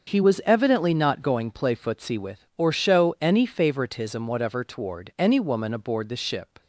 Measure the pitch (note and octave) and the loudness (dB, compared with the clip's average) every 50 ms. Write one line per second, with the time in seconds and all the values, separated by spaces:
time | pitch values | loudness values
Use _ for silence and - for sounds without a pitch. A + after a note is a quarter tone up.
0 | _ - - G3+ F#3+ G3 F#3+ - - - A3 G#3+ C4 C4 C4 G3+ D#3 F3 E3 D#3 | _ 0 0 4 4 4 4 2 2 2 4 4 4 2 2 2 2 2 2 2
1 | D#3 C#3+ C3 - C#3+ D3 B2+ A#2 A2+ A#2 - - D3 C3 A#2+ - - A#2 A2 _ | 2 2 0 0 -2 -2 0 0 -2 -6 -6 -2 -2 -2 -2 0 -2 -6 -6 _
2 | - - A#2+ G#2 G2 F#2+ G2+ _ _ _ _ - E3 E3 D3+ - - G3+ F#3+ F3 | -6 -6 -6 -6 -6 -8 -12 _ _ _ _ 0 0 0 0 0 2 4 4 6
3 | F3 E3+ E3 _ D3+ E3 F#3+ A3+ B3+ - - - E3+ D3+ C3 C3+ C3 A#2 - - | 4 2 0 _ 2 2 4 4 2 0 0 0 0 0 2 0 -4 -6 -4 -8
4 | A2+ A2 - A#2 A2+ A#2 A#2+ A#2 A#2 A2 - B2 B2 - - - A2 F#2+ F2 E2+ | -8 -6 -6 -6 -4 -4 -2 -2 -2 -2 -4 -6 -6 -6 -10 -8 -8 -8 -8 -10
5 | F#2+ - _ - F3 G#3 C4 C#4 G#3+ D#3 B2 A2 A2 G#2+ A2+ A2+ - - A2+ A2 | -14 -16 _ 0 2 2 2 2 0 0 -2 -2 -2 -4 -4 -6 -4 -4 -4 -4
6 | A2 G#2+ B2 - - - - F#2+ F2+ _ _ - _ | -4 -6 -8 -8 -6 -6 -6 -8 -10 _ _ -20 _